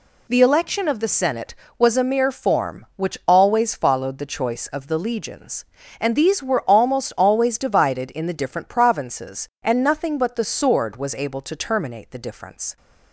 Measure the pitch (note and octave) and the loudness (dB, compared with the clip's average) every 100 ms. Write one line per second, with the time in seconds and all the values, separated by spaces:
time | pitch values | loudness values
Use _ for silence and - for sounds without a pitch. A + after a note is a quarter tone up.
0 | _ _ _ B3 B3 D4 E4+ - F4+ A#3 | _ _ _ 4 6 4 0 -4 -2 -2
1 | G#3+ - E3+ A#2 - - - _ A#3+ A#3 | -2 -2 -2 -2 -10 -16 -20 _ 2 2
2 | B3+ C4+ C4 - G3+ C#3+ F#2 E2+ A#2 - | 0 0 -2 0 0 0 -2 -8 -18 -6
3 | F#3+ - - F#3 G3 A3 A3+ - D#3 C3 | -6 -2 4 6 6 4 0 0 2 2
4 | C3 C3+ C#3+ - B2+ A#2 - C#3+ C#3 D#3+ | -2 -6 -10 -4 -4 -4 -8 -10 -4 -4
5 | G3+ A#3 B2 G2 - - - _ - - | -2 -6 -8 -14 -12 -12 -12 _ -20 -4
6 | A3+ A#3 E4+ G4 C4 C4 - G#3 B3 C4+ | -2 2 2 2 -2 -2 4 4 4 0
7 | - - F#3+ G#3+ A#3+ A3 C4 G3 C#3+ B2+ | -4 0 2 4 0 0 0 2 2 0
8 | B2+ D#3+ E3 D#3+ C3+ E3+ - B3 A#3+ F3 | -6 -6 -6 -4 -4 -6 -6 2 2 2
9 | B2 - F#2 G2 - _ - B3 C4 D4+ | -6 -10 -10 -12 -12 _ -2 2 2 0
10 | E4 D4 B3 A#3+ G#3+ - C#4 E3 A2+ A2 | -2 -2 -2 -2 -4 0 2 2 0 -4
11 | C#3 B2 C#3+ C3+ - D3+ - A3 C#3 A#2 | -6 -4 -6 -6 -8 -12 -4 -4 -4 -10
12 | - B2+ A#2 - F#2 - - - _ _ | -14 -10 -10 -10 -18 -12 -12 -12 _ _
13 | _ | _